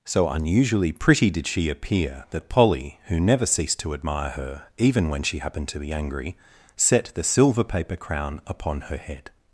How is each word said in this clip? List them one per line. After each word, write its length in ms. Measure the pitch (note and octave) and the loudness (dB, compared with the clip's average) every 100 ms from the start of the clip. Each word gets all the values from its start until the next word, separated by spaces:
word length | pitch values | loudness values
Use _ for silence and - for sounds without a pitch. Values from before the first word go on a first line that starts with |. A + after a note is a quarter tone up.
So 240 | - G2 E2 | -2 0 2
unusually 640 | D2+ D#2 G2+ C3 A2 E2+ | 0 2 2 2 2 0
pretty 380 | - - D3 G#2+ | 2 4 6 4
did 180 | E2 - | 2 -4
she 220 | - D#2+ | -4 -4
appear 560 | C#2+ - G2+ D2 C2+ - | -4 -2 0 0 -6 -8
that 180 | D#2+ - | -10 0
Polly, 500 | - A2+ C#2 C#2+ - - | 4 4 4 -4 -16 -4
who 120 | E2 | 2
never 260 | F#2 C3 | 4 4
ceased 340 | A2+ - D2+ - | 2 0 -2 -4
to 140 | D#2+ | -6
admire 380 | D2 D2+ D2 C#2+ | -6 -4 -4 -4
her, 320 | C#2 C2+ C#2+ - - | -6 -10 -12 -18 2
even 320 | A#2+ A#2+ D#2+ | 2 4 0
when 140 | D2 | 0
she 160 | D2+ D#2 | -4 -6
happened 280 | D2 - D2 | -6 -6 -8
to 100 | D2 | -8
be 140 | D2 | -6
angry, 440 | D#2 D2+ C#2 D2 - _ _ _ | -4 -4 -6 -8 -12 _ _ _
set 360 | - - A#2+ - | 0 4 4 2
the 80 | - | -6
silver 400 | - - C#3 A2+ | 0 4 4 4
paper 320 | A2 F#2 E2 | 0 -2 -4
crown 460 | E2+ - D2+ D2 C#2+ - | -8 -6 -6 -4 -8 -12
upon 340 | - E2 C#2+ | -8 -6 -6
her 160 | - C#2 | -8 -10
head. 340 | - C#2 - _ _ | -10 -14 -16 _ _